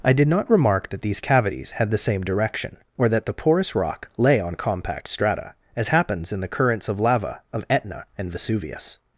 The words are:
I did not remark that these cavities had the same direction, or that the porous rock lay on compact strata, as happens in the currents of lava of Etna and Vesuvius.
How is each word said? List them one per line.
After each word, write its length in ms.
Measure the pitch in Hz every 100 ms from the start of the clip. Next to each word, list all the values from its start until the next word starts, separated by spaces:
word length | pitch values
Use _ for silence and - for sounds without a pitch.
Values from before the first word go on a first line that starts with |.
I 100 | -
did 140 | 131 147
not 220 | 175 -
remark 400 | 214 120 95 -
that 120 | -
these 180 | 104 98
cavities 520 | - 135 104 64 -
had 200 | - 107
the 60 | 110
same 260 | 127 98
direction, 540 | 92 95 107 - - - _ -
or 120 | 120
that 160 | 110
the 80 | -
porous 420 | - 156 170 190
rock 340 | 107 82 - - -
lay 220 | 123 127
on 160 | 87
compact 540 | - 117 92 - - -
strata, 440 | - 104 90 - _ _
as 140 | - 113
happens 440 | 160 170 90 82
in 60 | 101
the 80 | 92
currents 420 | - 127 113 -
of 100 | 101
lava 420 | 113 123 85 - _
of 140 | 113 -
Etna 360 | 135 104 85 - -
and 140 | 95
Vesuvius. 680 | 87 - 110 80 - - - _